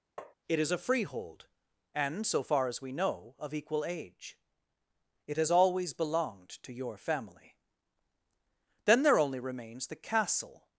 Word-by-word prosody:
It 165 -1 +1
is 155 +2 +2
a 180 - +2
freehold, 205 - -2 0.5
and, 150 +9 -1
so - - +2
far 135 -4 +2
as 120 - -4
we 130 -1 -8
know, 135 - -3
of 150 0 -8
equal 150 0 -3
age. 155 - -8 0.9
It 150 - -5
has 160 +1 +2
always 180 -2 +5
belonged 155 - -2
to 125 - -12
your 120 -4 -7
family." - - -5 1.3
"Then 230 +5 +8
there 295 - +7
only 135 -4 +1
remains 125 -1 -7
the - - -9
Castle!" 225 - -1
150 Hz, 145 wpm, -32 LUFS, 130-180 Hz, 1.3 s, Then